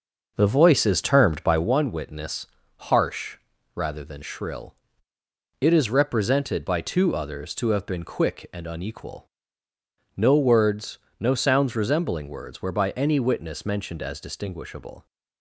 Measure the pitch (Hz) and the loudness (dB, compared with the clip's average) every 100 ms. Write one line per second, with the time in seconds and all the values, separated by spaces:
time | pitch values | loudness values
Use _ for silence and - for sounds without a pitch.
0 | _ _ _ - 101 127 170 143 107 90 | _ _ _ 2 4 6 6 6 2 0
1 | - 139 101 78 - 82 87 139 139 80 | 4 6 6 4 0 2 2 0 0 -4
2 | - 78 76 - - _ _ _ - 123 | -8 -8 -8 -10 -12 _ _ _ 2 2
3 | 82 - - - _ _ _ - 80 76 | 2 -4 -12 -16 _ _ _ -4 -4 -4
4 | 71 76 - - 92 67 57 _ _ _ | -10 -12 -12 -8 -6 -6 -12 _ _ _
5 | _ _ _ _ _ _ 151 165 110 131 | _ _ _ _ _ _ 4 4 4 2
6 | 147 117 101 139 139 87 76 87 - 175 | 2 0 2 0 0 -4 -2 -4 0 0
7 | 190 80 73 73 85 - 117 104 - 90 | 2 0 -4 -8 -8 -4 0 0 -2 -6
8 | 82 - 160 - - 85 82 82 95 - | -6 -2 -2 -2 -14 -10 -8 -6 -6 -8
9 | 60 50 _ _ _ _ _ _ _ _ | -12 -14 _ _ _ _ _ _ _ _
10 | _ - 113 147 131 117 107 104 - - | _ 0 4 4 6 6 4 0 -8 -16
11 | _ _ 120 131 139 131 139 113 107 151 | _ _ -2 0 2 2 2 0 0 0
12 | 156 82 71 71 65 - 92 92 98 - | 0 -4 -6 -10 -12 -8 -4 0 -2 0
13 | 147 147 120 123 80 76 104 104 - 82 | 0 2 2 -2 -4 -6 -4 -4 -4 -8
14 | 69 69 80 - 101 85 71 78 60 - | -6 -8 -10 -8 -8 -8 -10 -12 -12 -16
15 | _ _ _ _ | _ _ _ _